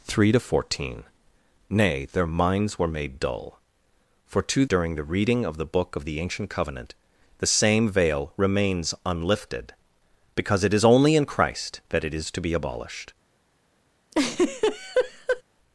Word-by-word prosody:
Three 105 -1 +3
to 125 - +6
fourteen 65 - -3 0.7
Nay, 70 0 +2
their 90 -2 0
minds 95 +5 0
were 85 - +1
made 75 -4 -6
dull; - - -6 0.7
for - - 0
to 135 - +2
during 85 -5 +1
the 75 -1 -6
reading 105 +9 +1
of 80 -5 -6
the 80 - -4
book 90 0 -2
of 70 - -7
the 80 -1 -5
ancient 95 +3 -5
Covenant, 75 -9 -6 0.5
the - - 0
same 110 +1 +5
veil 75 -6 +1
remains 95 -4 +1
unlifted, 90 +4 -3 0.6
because - - 0
it - - +3
is 105 +1 +3
only 135 +7 +8
in 145 -2 +4
Christ - - -2
that 80 - 0
it 80 -1 -4
is 80 +1 -5
to - - -6
be 85 -2 -3
abolished. 75 -4 -6
90 Hz, 145 wpm, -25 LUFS, 80-105 Hz, 0.7 s, only